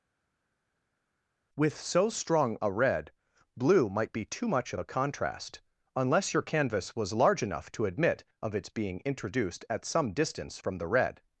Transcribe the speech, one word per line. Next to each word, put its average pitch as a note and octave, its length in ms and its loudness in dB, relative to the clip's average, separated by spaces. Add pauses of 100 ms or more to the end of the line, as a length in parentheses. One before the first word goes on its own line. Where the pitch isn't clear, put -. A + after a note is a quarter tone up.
(1500)
With D3 220 2
so F#3+ 320 2
strong D3+ 540 0
a G#2+ 100 2
red, F#2+ 400 0 (460)
blue C3 320 6
might G#2+ 240 -2
be A2 100 -4
too - 240 -4
much C#3 240 0
of F#2+ 80 -4
a F2+ 80 -4
contrast, - 760 -4 (340)
unless C3+ 380 2
your D3+ 80 4
canvas B2 520 0
was G#2+ 200 -2
large D#3 280 4
enough F2+ 300 -4
to A2 140 -2
admit G2+ 360 0 (200)
of G#2+ 120 -4
its G2+ 140 -4
being G2 380 -4
introduced A#2 640 -2
at G#2+ 160 -4
some C#3+ 260 0
distance F2 460 -4
from F#2+ 220 -6
the E2 100 -6
red. A2 340 0 (180)